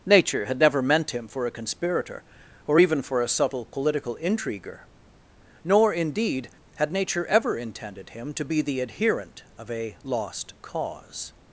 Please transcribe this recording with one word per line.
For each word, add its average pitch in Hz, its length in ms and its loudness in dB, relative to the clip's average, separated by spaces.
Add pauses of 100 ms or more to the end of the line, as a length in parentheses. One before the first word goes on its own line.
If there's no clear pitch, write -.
Nature 165 400 4
had 127 140 -4
never 143 220 4
meant 147 300 2
him 120 160 -8
for 127 180 -4
a 120 60 -4
conspirator, 151 720 -4 (420)
or 151 160 8
even 160 220 6
for 127 200 -2
a 120 60 0
subtle 131 380 0
political 139 520 -2
intriguer; 117 680 -4 (800)
nor, 208 300 6
indeed, 160 560 -2 (280)
had 151 140 0
Nature 180 340 -2
ever 220 320 2
intended 104 540 -10
him 127 220 -10
to 147 120 -4
be 151 160 0
the 135 180 -2
adherent 127 640 -2 (140)
of 113 120 -12
a 113 340 -6
lost 117 580 -4
cause. - 720 -10 (200)